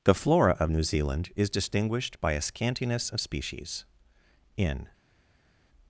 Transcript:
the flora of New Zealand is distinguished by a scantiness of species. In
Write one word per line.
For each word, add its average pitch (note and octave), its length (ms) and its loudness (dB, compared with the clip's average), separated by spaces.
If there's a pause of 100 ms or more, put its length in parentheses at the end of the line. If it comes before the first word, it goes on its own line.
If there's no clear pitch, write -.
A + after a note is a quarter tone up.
the G2 120 8
flora D3 440 4
of D#2+ 120 2
New D#2+ 160 2
Zealand D2+ 500 -2
is G2+ 160 0
distinguished A2 680 -2
by D#2+ 120 0
a D2 80 0
scantiness A#2+ 720 -4
of A2 100 -4
species. - 680 -8 (720)
In C#2 300 -2 (1040)